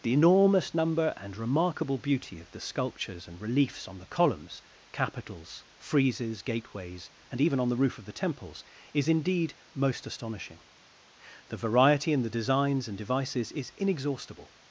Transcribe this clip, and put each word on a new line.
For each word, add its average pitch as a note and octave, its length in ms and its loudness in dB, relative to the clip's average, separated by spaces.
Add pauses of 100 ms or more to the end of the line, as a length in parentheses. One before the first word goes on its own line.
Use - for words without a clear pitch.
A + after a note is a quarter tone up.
The A#2 100 0
enormous F#3 600 6
number D#3+ 420 2
and G2+ 220 -10
remarkable C#3 600 0
beauty C3 400 -2
of E2+ 100 -16
the - 100 -12
sculptures - 680 -6
and F2 120 -12
reliefs A#2+ 480 0
on F#2+ 120 -12
the F#2 80 -14
columns, F#2+ 560 -2 (280)
capitals, - 720 -8 (160)
friezes, A#2+ 640 0
gateways, F#2 680 -8 (180)
and - 100 -6
even D#3 200 2
on B2 100 2
the A#2+ 80 0
roof C3 220 2
of G#2 60 -16
the G#2 80 -10
temples, A2+ 500 -4 (320)
is C#3+ 120 2
indeed E3 460 0 (220)
most C3+ 320 0
astonishing; G#2+ 520 -8 (920)
the A2 80 -6
variety C3 560 6
in C3+ 100 4
the A2+ 80 -2
designs C3+ 560 0
and G2+ 100 -6
devices B2 540 -2
is - 260 -8
inexhaustible. D3 760 -4 (160)